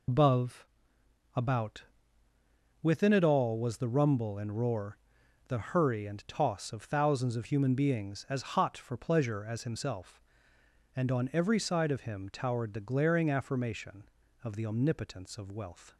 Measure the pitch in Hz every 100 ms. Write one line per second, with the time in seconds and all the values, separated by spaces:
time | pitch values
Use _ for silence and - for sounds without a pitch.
0 | - 127 143 123 123 - - _ _ _
1 | _ _ _ - 120 123 107 - - _
2 | _ _ _ _ _ _ _ _ 160 160
3 | 208 208 165 143 120 113 120 107 123 127
4 | 147 135 110 101 104 104 120 113 101 -
5 | _ _ _ _ - 123 - 180 147 110
6 | 104 101 - - 143 101 - 110 - 147
7 | 147 135 127 117 110 143 135 127 143 120
8 | 101 101 - 135 - - 170 - - 120
9 | - 165 123 104 107 117 113 113 143 101
10 | 87 - _ _ _ _ _ _ _ 131
11 | 127 127 127 160 175 220 - 175 160 131
12 | - 101 95 - 131 120 113 110 101 131
13 | 156 170 160 139 - 131 120 101 - 98
14 | - _ _ _ 117 104 110 110 143 151
15 | 107 92 92 - 95 104 95 - -